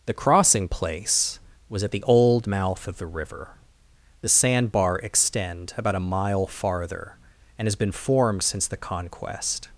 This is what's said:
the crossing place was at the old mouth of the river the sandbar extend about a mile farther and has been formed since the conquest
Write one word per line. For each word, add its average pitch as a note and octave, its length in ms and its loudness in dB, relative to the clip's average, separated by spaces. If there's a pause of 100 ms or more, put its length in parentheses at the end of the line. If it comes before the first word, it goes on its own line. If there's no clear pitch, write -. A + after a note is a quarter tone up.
the C#3+ 80 -4
crossing C#3 520 4
place - 720 -2 (300)
was G2+ 140 -4
at G2+ 80 -2
the G2 120 -4
old A#2+ 460 6
mouth F#2+ 400 -2
of F#2+ 120 -10
the F2 80 -8
river - 500 -10 (640)
the - 80 -4
sandbar A2 720 2
extend F2 760 -4
about G#2+ 200 -2
a F#2 40 -2
mile F#2+ 460 0
farther F2 720 -6 (400)
and A2 80 -2
has G#2 80 0
been G2+ 160 0
formed A#2 540 0
since - 240 -4
the - 80 -8
conquest - 920 -8 (100)